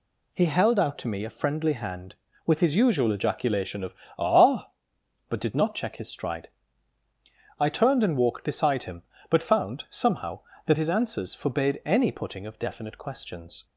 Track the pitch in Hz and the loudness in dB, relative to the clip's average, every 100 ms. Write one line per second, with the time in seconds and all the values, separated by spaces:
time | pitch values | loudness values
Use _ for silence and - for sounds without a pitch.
0 | _ _ _ - 175 147 214 214 151 - | _ _ _ 0 2 4 4 4 0 -2
1 | 123 101 107 - 143 151 156 123 107 90 | -4 -4 -4 -2 -2 0 -2 -2 -4 -8
2 | 92 - _ _ - 160 165 156 254 160 | -12 -18 _ _ -2 2 2 4 4 4
3 | 117 101 107 - 117 104 95 104 95 _ | 2 2 -2 0 0 0 -2 -6 -8 _
4 | - - 90 135 240 240 - _ _ _ | -20 -6 4 8 8 6 -8 _ _ _
5 | _ _ _ 113 113 131 - - 110 - | _ _ _ -2 -2 0 -2 -2 -10 -8
6 | 107 - 87 82 - _ _ _ _ _ | -10 -6 -6 -6 -10 _ _ _ _ _
7 | _ _ _ _ _ _ 147 - 247 269 | _ _ _ _ _ _ -2 2 2 4
8 | 208 139 123 - - - 151 135 - 87 | 2 2 0 0 -6 0 0 -2 -6 -12
9 | _ _ - 160 - 220 98 120 - - | _ _ -2 -2 2 0 0 -8 -8 0
10 | 247 165 85 90 _ - - 151 160 196 | 0 0 -6 -10 _ -12 -2 0 0 -2
11 | 240 - 92 - 143 127 139 135 - 208 | -2 -4 -6 -4 -4 0 -2 -2 0 0
12 | 220 - 101 95 104 - 113 - 110 - | 0 -2 -10 -8 -12 -6 -8 -6 -12 -10
13 | - 131 - 87 82 - - | -12 -10 -10 -12 -12 -16 -16